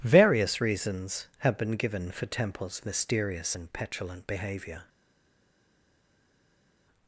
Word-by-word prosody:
Various 125 - +8
reasons 100 -4 -2
have - - +2
been 110 0 -1
given 105 -5 -2
for 90 - -6
Temple's 110 -6 -5
mysterious 95 -7 0
and 85 -1 -8
petulant 90 0 -7
behavior. 100 -1 -6
100 Hz, 95 wpm, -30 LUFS, 90-110 Hz, -, Various